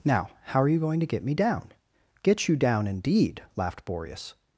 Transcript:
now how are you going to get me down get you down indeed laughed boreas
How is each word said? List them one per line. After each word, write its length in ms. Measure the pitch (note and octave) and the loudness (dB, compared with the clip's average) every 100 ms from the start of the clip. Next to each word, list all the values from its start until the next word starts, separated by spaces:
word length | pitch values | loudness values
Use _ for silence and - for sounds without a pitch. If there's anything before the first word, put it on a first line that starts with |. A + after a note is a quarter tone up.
now 260 | D3+ A2+ F#2 - | 2 0 -2 -14
how 160 | - C3+ | -2 0
are 80 | C#3 | 2
you 100 | D#3+ | 2
going 200 | D#3 E3 | 0 -2
to 60 | |
get 180 | D#3+ A2+ | -2 -2
me 120 | A#2+ | -2
down 380 | D3+ A3 A#2 - _ _ _ _ _ | 0 0 -2 -8 _ _ _ _ _
get 240 | - G#3 - | 2 2 2
you 80 | |
down 320 | D3+ B2+ A2 G#2 | 2 4 2 0
indeed 560 | F#2+ - G#3 G#2+ - - - | -2 0 2 2 -2 -10 -4
laughed 260 | F2+ - | -4 -6
boreas 520 | - E2+ E2 - - - _ | -8 -6 -8 -12 -16 -18 _